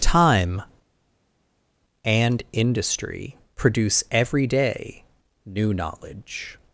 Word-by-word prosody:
Time, 105 Hz, -, +4 dB, 1.4 s
and 115 Hz, +1 st, +2 dB
Industry, 115 Hz, -1 st, -1 dB, 0.2 s
produce 110 Hz, -2 st, +3 dB
every 125 Hz, +4 st, +2 dB
day 130 Hz, -2 st, -2 dB, 0.4 s
new 105 Hz, +1 st, -1 dB
knowledge. 90 Hz, -4 st, -9 dB
110 Hz, 70 wpm, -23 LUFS, 105-125 Hz, 1.4 s, Time